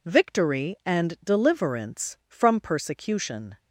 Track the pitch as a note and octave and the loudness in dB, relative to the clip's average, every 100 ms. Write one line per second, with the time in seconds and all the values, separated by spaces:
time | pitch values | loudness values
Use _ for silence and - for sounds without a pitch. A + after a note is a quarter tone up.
0 | E3+ A#3+ - - D#3+ C3+ D3+ G3+ - F3 | 4 2 4 0 0 0 -4 -6 -2 0
1 | E3+ E3 - G#3 B3+ E4+ D#3+ A#2+ G#2+ - | 0 -4 0 2 2 2 -2 -4 -8 -10
2 | - - _ - A#3 A3+ - D3+ - D3 | -12 -12 _ 2 2 2 -2 -4 -4 -8
3 | - G#3+ - A2 G#2+ G2+ _ | -4 -4 -4 -8 -12 -16 _